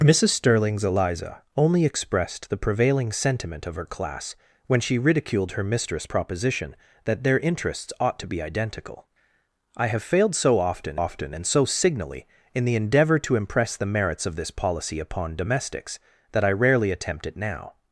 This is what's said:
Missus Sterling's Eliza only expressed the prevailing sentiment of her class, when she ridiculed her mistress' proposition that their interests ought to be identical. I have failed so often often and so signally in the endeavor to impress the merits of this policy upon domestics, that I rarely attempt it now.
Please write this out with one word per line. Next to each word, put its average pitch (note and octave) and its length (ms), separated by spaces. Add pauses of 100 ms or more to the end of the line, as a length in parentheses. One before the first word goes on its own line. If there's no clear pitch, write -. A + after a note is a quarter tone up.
Missus D#3 300
Sterling's G#2+ 500
Eliza F2+ 600 (120)
only E3 300
expressed - 640
the G2+ 80
prevailing A#2+ 540
sentiment G2 560
of E2 80
her E2+ 100
class, - 500 (300)
when B2+ 140
she B2 180
ridiculed B2 540
her G2+ 120
mistress' G2 440
proposition F#2 720 (260)
that A2+ 220
their C3 160
interests - 580
ought B2 220
to F#2+ 60
be E2+ 140
identical. G2+ 680 (680)
I A#2 120
have A2 140
failed F#3+ 340
so A#2+ 240
often E2+ 400
often D#2 420
and E2+ 100
so C#3 200
signally F#2 600 (300)
in B2 100
the A#2+ 100
endeavor C#3+ 440
to C#3 160
impress A2+ 420
the - 80
merits G2 400
of F2 100
this D#2+ 140
policy E2+ 500
upon D#2+ 360
domestics, G#2+ 640 (320)
that G#2 140
I G2+ 60
rarely A2+ 400
attempt E2+ 360
it D#2+ 100
now. F2+ 380 (160)